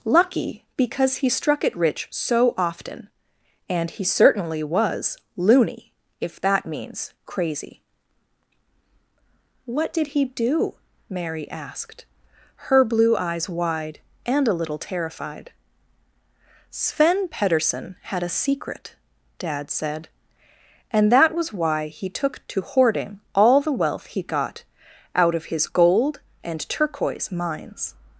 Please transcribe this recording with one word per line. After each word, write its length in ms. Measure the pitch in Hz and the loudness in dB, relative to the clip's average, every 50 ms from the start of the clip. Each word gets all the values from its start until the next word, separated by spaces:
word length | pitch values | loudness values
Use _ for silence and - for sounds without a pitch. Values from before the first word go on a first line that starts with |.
| _ | _
Lucky 600 | 220 247 339 - 359 - 156 139 - 202 - _ _ _ | 4 4 4 4 4 -2 -4 -4 -4 -8 -10 _ _ _
because 400 | - 254 233 - - 269 262 - | -2 -2 0 2 0 0 0 0
he 120 | - - 247 | 0 -2 -2
struck 340 | - - - 302 294 285 - | -2 0 2 0 2 2 0
it 140 | - - | -2 2
rich 300 | 170 170 156 - - - - | 2 2 2 2 -2 -10 -10
so 460 | - - - - 240 233 247 247 - | -10 -10 -2 0 2 4 4 4 2
often, 520 | - 180 170 170 - - - - - 196 _ _ _ _ _ _ _ _ _ _ _ _ _ | 0 -2 -2 -2 -8 -12 -12 -12 -12 -14 _ _ _ _ _ _ _ _ _ _ _ _ _
and 220 | 180 170 170 165 | -2 -2 -2 -4
he 120 | - - 185 | -4 -6 -4
certainly 600 | - - - 214 262 - 214 170 160 160 156 156 | -4 2 6 6 6 6 4 -4 -4 -4 -4 -4
was 520 | 147 160 196 226 175 - - - - - - _ _ _ | -2 0 0 0 0 -2 -4 -6 -8 -10 -12 _ _ _
'loony' 560 | - 175 202 247 277 226 165 - - _ _ _ _ _ _ _ _ | 0 4 6 6 6 4 2 -2 -10 _ _ _ _ _ _ _ _
if 220 | - 170 - - | -8 -8 -8 -4
that 240 | - 196 196 196 - | -2 0 0 0 -2
means 480 | 160 156 127 107 - - - - - _ _ _ | -4 -8 -8 -8 -10 -10 -12 -12 -12 _ _ _
crazy." 560 | - - - 175 160 151 143 - - - _ _ _ _ _ _ _ _ _ _ _ _ _ _ _ _ _ _ _ _ _ _ _ _ _ _ _ _ _ _ _ _ _ _ _ _ _ _ | -8 -4 -4 -2 -2 -4 -6 -10 -14 -18 _ _ _ _ _ _ _ _ _ _ _ _ _ _ _ _ _ _ _ _ _ _ _ _ _ _ _ _ _ _ _ _ _ _ _ _ _ _
"What 280 | 247 233 285 320 - | -6 -4 -2 -4 -2
did 160 | - 320 311 - | -2 -2 -2 0
he 160 | - 294 277 | 0 0 0
do?" 520 | 269 - - 233 240 294 330 233 139 - _ _ _ _ _ _ _ | 0 0 -2 0 0 2 0 0 -2 -4 _ _ _ _ _ _ _
Mary 400 | 185 185 170 165 160 160 151 - | -6 -6 -4 -4 -6 -6 -8 -8
asked, 560 | - 160 143 135 - - - - - - - _ _ _ _ _ _ _ _ _ _ _ - - | -10 -10 -10 -10 -12 -12 -14 -14 -16 -20 -20 _ _ _ _ _ _ _ _ _ _ _ -2 4
her 140 | 269 269 254 | 4 4 4
blue 340 | 220 233 220 226 226 226 | 4 4 4 4 4 4
eyes 320 | - 180 170 170 170 165 - | 2 0 -4 -4 -6 -6 -6
wide 500 | 175 170 175 170 160 156 156 156 156 - _ _ _ _ _ | -4 -2 -2 -2 -2 -4 -6 -8 -12 -14 _ _ _ _ _
and 240 | - 262 294 277 | 0 0 2 2
a 60 | 247 180 | 2 2
little 240 | 165 165 - - | 0 -2 -4 -4
terrified. 760 | - - - 190 175 165 160 - - 151 151 147 - - - _ _ _ _ _ _ _ _ _ _ _ _ _ _ _ _ _ _ _ _ _ _ _ _ | -8 -6 -6 -4 -4 -4 -6 -6 -10 -10 -10 -10 -12 -16 -18 _ _ _ _ _ _ _ _ _ _ _ _ _ _ _ _ _ _ _ _ _ _ _ _
"Sven 580 | - - - - - - 302 330 370 392 392 | -10 -8 -8 -8 2 2 4 4 4 0 -2
Pedersen 680 | - - - 208 185 170 156 - - - 127 - - 180 _ _ | -4 -2 -2 0 2 2 2 0 -2 -4 -4 -8 -12 -14 _ _
had 180 | - 202 180 | -8 -6 -4
a 80 | 175 180 | -4 -4
secret, 640 | - - - - 277 277 - - - - _ - - _ _ _ _ _ _ _ _ _ | -6 -4 -2 -2 -2 -2 -4 -10 -12 -10 _ -20 -20 _ _ _ _ _ _ _ _ _
Dad 320 | - 165 147 143 147 - | -6 -4 -4 -6 -6 -6
said, 380 | - - 156 147 151 156 160 _ _ _ _ _ _ _ _ _ _ _ _ _ _ _ _ _ | -6 -4 -4 -4 -6 -6 -10 _ _ _ _ _ _ _ _ _ _ _ _ _ _ _ _ _
and 200 | - 214 214 214 | 2 4 6 6
that 220 | 233 262 311 311 311 | 8 6 6 6 4
was 180 | 339 320 - | -2 -4 -4
why 360 | 214 185 170 160 156 156 156 | -2 -2 0 0 0 0 -2
he 200 | 156 139 - 202 | -6 -8 -6 -8
took 380 | 180 _ - - 277 277 - _ | -6 _ -2 -2 -2 -2 -6 _
to 140 | - - 196 | -4 -4 -4
hoarding 580 | 185 - - 262 262 240 180 151 123 - 208 - _ _ _ | -4 0 4 4 4 4 4 0 -6 -6 -10 -16 _ _ _
all 280 | 196 214 233 262 285 | 4 6 6 6 6
the 100 | 285 311 | 4 2
wealth 340 | 277 208 170 151 156 - - | 0 0 0 0 0 -4 -10
he 160 | - - 202 | -6 -6 -6
got 400 | 175 - 160 147 135 113 - - - _ _ _ _ - - - _ _ _ | -4 -2 -2 -2 -2 -4 -6 -14 -20 _ _ _ _ -20 -20 -20 _ _ _
out 180 | 185 175 170 165 | 2 2 4 2
of 120 | 165 - | -2 -4
his 200 | - 170 151 - | -4 -4 -4 -4
gold 560 | - _ 180 175 175 180 208 262 302 294 - _ _ _ _ - | -2 _ 4 6 6 6 4 2 0 -2 -6 _ _ _ _ -10
and 240 | 175 160 156 - | -8 -8 -8 -8
turquoise 640 | _ - - 302 302 - - 180 139 131 - - - | _ -2 -2 -2 -2 0 -4 -4 -4 -2 -4 -8 -6
mines. 640 | 185 175 175 170 156 156 - - - - - - - - - - _ | -4 -4 -4 -4 -6 -8 -10 -14 -12 -12 -12 -12 -12 -20 -20 -20 _